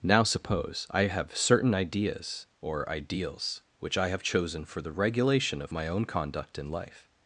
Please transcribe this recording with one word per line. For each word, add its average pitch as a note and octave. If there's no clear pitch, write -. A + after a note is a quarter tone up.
Now, G#2+
suppose E2
I F#2+
have F2+
certain B2
ideas F#2+
or D2+
ideals D#2
which -
I F#2
have F#2
chosen E2
for -
the D#2
regulation A#2
of D2
my D#2+
own F#2+
conduct D2+
in D2
life. -